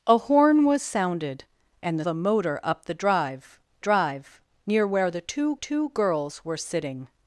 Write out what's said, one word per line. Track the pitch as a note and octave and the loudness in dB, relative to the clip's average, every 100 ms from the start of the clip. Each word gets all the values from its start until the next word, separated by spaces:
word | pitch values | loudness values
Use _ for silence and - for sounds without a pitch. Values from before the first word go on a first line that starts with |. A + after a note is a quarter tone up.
| - | 4
A | A3+ | 2
horn | A#3 C#4+ D4+ D4+ | 6 6 6 6
was | C#4+ C#4+ | 4 2
sounded, | - G#3+ F#3 F3 D3+ C3 - _ _ _ | -2 -2 -2 -4 -6 -10 -16 _ _ _
and | F3 D#3+ | -6 -2
the | |
a | E3 | -2
motor | E3 F#3 G#3+ F3 C#3+ | -2 0 0 0 -4
up | - - | -4 -6
the | - | -8
drive | E3 G3 F#3 C#3+ C3+ - _ _ _ | -2 0 0 -2 -8 -18 _ _ _
drive | G3+ G3+ D#3+ C#3 C#3 - _ _ - | 0 2 2 -4 -14 -20 _ _ -2
near | G#3+ G#3 | 0 2
where | G3 F#3 | 0 0
the | F3 | -2
two | - D4 D4 | -8 -4 -2
two | D4 - D4 D4+ | -4 -4 -4 -2
girls | - G3+ D#3 D3 - | 0 0 0 -4 -10
were | E3 D#3+ | -8 -8
sitting. | - E3+ D3 C3 C3 _ | -4 -6 -6 -10 -14 _